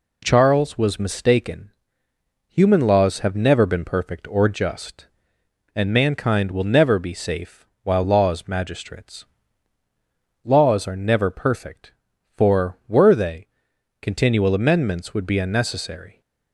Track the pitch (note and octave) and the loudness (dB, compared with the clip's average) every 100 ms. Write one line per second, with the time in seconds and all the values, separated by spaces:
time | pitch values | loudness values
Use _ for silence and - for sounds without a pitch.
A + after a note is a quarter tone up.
0 | _ _ - B2 C3+ C#3+ C#3+ - D3 - | _ _ 0 4 4 2 -2 -2 -2 -2
1 | G2 - B2 B2 - E2+ G2+ _ _ _ | -8 -2 0 0 -2 -14 -18 _ _ _
2 | _ _ _ _ _ - G3 G3 A#2 G2 | _ _ _ _ _ 2 4 4 4 4
3 | F#2+ - G2+ G2+ A#2+ C3+ G2 F2+ E2 F#2 | 2 0 -4 0 2 4 2 0 -4 -6
4 | - F2+ - G2+ G#2+ G2+ F2+ - - - | -6 -12 -4 0 0 0 -6 -6 -16 -20
5 | _ _ _ _ _ _ _ G#2+ G2 A2+ | _ _ _ _ _ _ _ -4 0 0
6 | C#3+ C#3+ A#2+ G#2 G2 F#2+ F#2+ C3 D3 G2+ | 0 -2 -2 -2 -2 -4 0 2 4 2
7 | F2 - - E2+ F2 _ _ _ G2 F#2 | -2 -10 -8 -8 -10 _ _ _ -2 -2
8 | F#2 G2+ G2 E2 - F#2 F2+ E2+ - - | 2 2 2 -2 -6 -8 -6 -12 -16 -20
9 | - - - _ _ _ _ _ _ _ | -20 -20 -20 _ _ _ _ _ _ _
10 | _ _ _ _ A2+ C#3 C#3+ G#2 - F#2+ | _ _ _ _ 0 2 4 0 -4 -6
11 | G2 A2+ F#2+ - C3+ A#2+ - - - _ | -2 0 -2 -2 -4 -4 -8 -20 -20 _
12 | _ _ _ _ G#2 F#2+ F#2 - _ A2+ | _ _ _ _ 2 2 -2 -8 _ 4
13 | G3+ C#3+ F2+ E2 - _ _ _ _ _ | 4 4 -2 -8 -20 _ _ _ _ _
14 | - F#2 B2+ A2+ F#2+ F#2+ B2+ F3 A#2+ F2 | -8 -2 0 2 2 2 0 0 -2 -6
15 | - A2 F#2 G2 F#2+ A2 A#2+ G2+ - E2 | -6 -8 -4 -4 -2 -4 -4 -8 -12 -16
16 | E2+ _ _ _ _ | -18 _ _ _ _